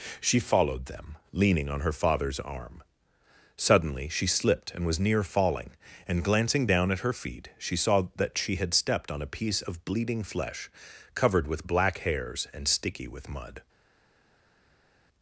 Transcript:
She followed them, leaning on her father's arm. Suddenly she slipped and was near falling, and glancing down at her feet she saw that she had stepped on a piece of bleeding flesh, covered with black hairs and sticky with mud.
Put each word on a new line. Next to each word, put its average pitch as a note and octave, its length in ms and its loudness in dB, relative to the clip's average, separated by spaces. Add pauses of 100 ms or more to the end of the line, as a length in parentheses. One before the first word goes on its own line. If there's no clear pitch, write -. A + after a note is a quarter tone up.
(180)
She - 200 2
followed C#2+ 460 2
them, - 320 -12 (140)
leaning E2+ 380 4
on C#2+ 120 -4
her D#2 120 2
father's C#2+ 460 0
arm. B1 440 -10 (720)
Suddenly D#2 540 4
she - 160 -2
slipped - 460 2
and F2 140 -4
was E2 140 2
near G#2+ 240 2
falling, D#2 480 0 (360)
and F2 160 0
glancing A2+ 440 2
down F#2 260 4
at F#2 100 -2
her B2 120 0
feet - 360 -10 (100)
she - 160 -4
saw G2 400 2
that - 220 -2
she - 180 -2
had E2+ 180 -2
stepped - 380 -2
on D2 100 -6
a D2 140 -8
piece G#2+ 260 -2
of E2+ 220 -8
bleeding A2+ 400 -2
flesh, - 480 -6 (440)
covered F#2+ 320 4
with D#2 200 -4
black F#2 320 2
hairs C2 540 -4
and C#2+ 160 -4
sticky - 400 -2
with B1 200 -14
mud. C#2 340 -10 (1600)